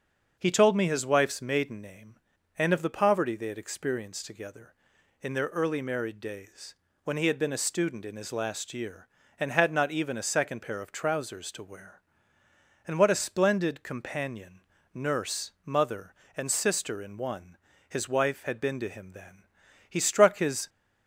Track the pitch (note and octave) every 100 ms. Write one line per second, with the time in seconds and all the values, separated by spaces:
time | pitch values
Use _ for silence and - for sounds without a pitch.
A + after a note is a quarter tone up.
0 | _ _ _ _ F#3 F3+ G#3+ G3+ F3+ D3
1 | B2+ C#3+ C#3 - B2 C#3+ C#3+ G#2+ G2+ G2
2 | G#2+ - _ _ _ - E3 E3+ D#3+ -
3 | G3+ G3 C3+ A2 A2 G#2+ - - C#3 B2
4 | G2+ F#2+ - G#2+ G2+ G2 E2+ _ _ _
5 | _ _ C3+ C3 C#3 E3+ D#3+ D3+ B2+ B2
6 | A2+ G#2+ G#2+ G2+ G2 - - - _ _
7 | - D3 D#3+ C#3+ D3+ C3 - - E3+ A#2+
8 | G#2 G#2+ G#2 A#2 A2 G#2 - B2 A2 F2+
9 | - _ _ _ C#3+ C3+ E3+ D#3 C#3+ D#3
10 | D3 A#2+ - D#3 C#3 A#2+ - G#2 G2+ -
11 | D#3 D#3+ B2+ F#2+ - - F#2+ F#2+ F#2+ -
12 | _ _ _ _ _ _ _ _ - D#3+
13 | G3+ F#3+ - - F#3+ G3+ E3+ C#3+ - B2
14 | - D3+ C#3 A2+ F#2 F#2+ _ _ _ B2
15 | C#3+ C#3 - - - _ - C#3+ D3 G2+
16 | F#2+ _ - - A#2+ - G#3+ F#3+ - G2+
17 | G2+ G#2 B2+ G2+ F2 F2 _ _ _ C3
18 | A#2+ C3 C#3 C#3 - A#2 C3+ C3+ A2 G#2+
19 | F#2+ F#2+ F#2 F#2 _ _ _ _ _ E3+
20 | - - G3+ - D#3 C3 - _ _ _